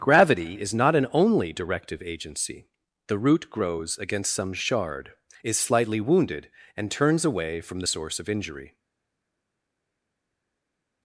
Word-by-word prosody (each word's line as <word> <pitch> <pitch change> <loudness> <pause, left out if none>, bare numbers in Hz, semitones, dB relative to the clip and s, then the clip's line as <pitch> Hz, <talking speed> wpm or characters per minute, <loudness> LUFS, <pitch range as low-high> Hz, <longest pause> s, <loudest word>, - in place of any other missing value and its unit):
Gravity 85 +3 +6
is 100 +1 -4
not 135 +8 +4
an 140 -3 +4
only 170 - +3
directive - - -6
agency. 80 -3 -6 0.4
The 105 - -2
root 145 +8 +2
grows 80 -1 -3
against 100 -2 -2
some 95 -3 -3
shard, 95 - -3 0.3
is 110 -2 +1
slightly 115 -3 +2
wounded, 170 - +1 0.3
and 105 0 -5
turns 155 - +2
away 85 - -2
from 90 +2 -10
the 90 - -2
source 80 -1 -1
of - - -13
injury. 80 -10 -7
105 Hz, 130 wpm, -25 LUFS, 85-135 Hz, 0.4 s, Gravity